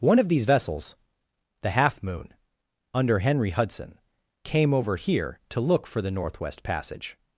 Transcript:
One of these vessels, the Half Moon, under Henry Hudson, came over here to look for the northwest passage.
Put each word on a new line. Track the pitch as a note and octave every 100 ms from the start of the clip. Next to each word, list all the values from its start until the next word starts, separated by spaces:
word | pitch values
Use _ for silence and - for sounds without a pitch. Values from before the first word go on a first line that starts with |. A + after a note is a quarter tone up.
One | B2+ A#3
of | F#3+
these | D#3+
vessels, | A2 C#3 - D2+ - - _ _ _ _ _ _
the | G#2
Half | A2+ C#3 -
Moon, | F#2+ E2+ - _ _ _ _ _ _
under | B2+ B2+ G#2
Henry | G#2+ D3 G2+
Hudson, | F2+ A2 - - - _ _ _ _
came | - D#3 D3+
over | C3+ G#2+
here | F#2 - D3 C#2+ - _
to | -
look | C3 F3+
for | - A#2
the | F#2+
northwest | F#2+ E2+ - D2+ -
passage. | - E2 - - - - _